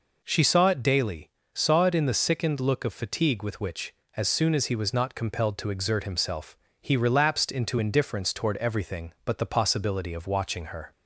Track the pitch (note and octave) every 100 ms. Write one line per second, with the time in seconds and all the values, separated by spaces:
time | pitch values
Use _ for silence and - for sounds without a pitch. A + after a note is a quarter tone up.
0 | _ _ - - D3 F3 F#3+ D#3 A#2+ C#3
1 | A2+ E2 - _ _ - - D#3 F3+ E3+
2 | C#3+ A2+ - E3 D#3+ C#3+ C3 C3 A#2 -
3 | A#2 - D#3+ A2 G#2 - G2 - - _
4 | _ - G#2+ - D#3+ D#3 B2+ A#2 G#2 B2
5 | B2 - A2+ - A2 G#2 G#2 G2 G2+ G#2+
6 | G2+ F2 - D#2+ - - _ _ - C3+
7 | A#2+ C3+ D3+ D3+ - C3 A#2 B2 G#2+ C#3+
8 | C#3 G#2+ F#2 - A2 G2+ A#2 A2 F#2 F2
9 | E2+ _ - A2+ G2+ - G#2 G#2+ G2+ F#2+
10 | F2 E2 F2+ G2 F#2+ F2+ D#2+ E2 - _